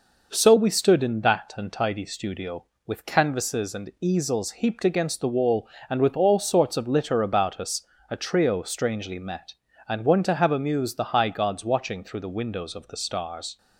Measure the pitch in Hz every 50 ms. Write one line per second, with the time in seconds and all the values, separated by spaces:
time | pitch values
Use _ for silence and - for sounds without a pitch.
0 | _ _ _ _ _ _ - - - 214 226 220 220 214 - - - 202 185 147
1 | 127 120 117 110 104 120 107 104 - - - - 101 95 - - 113 107 101 104
2 | 92 - - - - 101 92 90 92 90 87 85 _ _ _ _ _ - 110 -
3 | _ - - 160 156 151 135 127 - - - 117 104 95 - 101 101 - _ _
4 | - 180 185 180 147 139 127 110 95 - - - - 233 226 - - 185 165 180
5 | 165 156 - - - 127 120 127 127 123 117 110 - - - - - - 131 127
6 | 135 139 - 160 180 202 202 196 - - - 180 151 - - 139 113 120 131 151
7 | - - 131 117 107 98 104 104 98 92 - - 95 - - - _ _ _ _
8 | _ _ 120 - - - - 180 170 127 104 90 85 - - - 131 117 110 107
9 | 98 95 92 92 92 95 90 - - - - _ _ _ _ _ - - 113 110
10 | 113 135 175 196 185 - 175 143 170 160 147 135 139 147 151 143 131 117 - -
11 | 117 - - 120 113 107 98 - 104 104 95 87 - 113 131 127 - - 107 92
12 | 90 - - 107 95 95 92 107 120 117 98 95 85 80 - - 78 - - -
13 | - - - 92 85 82 85 82 82 - - _ _ _ _